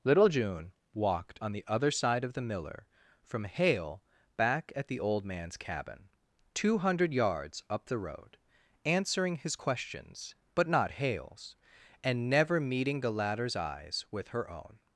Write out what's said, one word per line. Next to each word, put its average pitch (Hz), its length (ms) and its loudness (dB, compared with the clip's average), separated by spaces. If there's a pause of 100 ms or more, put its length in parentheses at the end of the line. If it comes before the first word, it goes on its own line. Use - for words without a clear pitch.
Little 180 260 8
June 95 420 0 (240)
walked 98 460 0
on 107 100 -4
the 104 160 -6
other 120 240 2
side 123 320 0
of 127 100 -6
the 135 80 -6
miller 101 460 -6 (340)
from 110 220 -6
Hale 101 580 0 (360)
back 127 380 0
at - 120 -6
the 127 120 -4
old 104 260 0
man's 87 320 -8
cabin, - 520 -8 (440)
two 214 240 2
hundred 180 360 0
yards 90 560 0
up - 180 -4
the 127 100 -2
road, 78 400 -10 (480)
answering 180 500 0
his 156 220 -6
questions - 800 -6 (180)
but 175 140 2
not 123 260 2
Hale's 117 640 -4 (480)
and 123 260 0
never 156 320 4
meeting 131 400 0
the 123 100 0
latter's 107 440 -2
eyes 76 560 -6
with 101 180 -6
her 117 220 -4
own. 85 260 -14 (200)